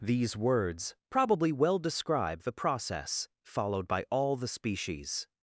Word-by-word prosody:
These 120 0 +1
words 105 -6 +1 0.2
probably 215 -11 +4
well 155 +6 +4
describe 155 - -1
the - - -5
process - - -1 0.2
followed 100 -2 -2
by 95 +1 -1
all 140 +1 +2
the 125 0 -4
species. 95 - -4
120 Hz, 130 wpm, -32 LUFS, 95-150 Hz, 0.2 s, probably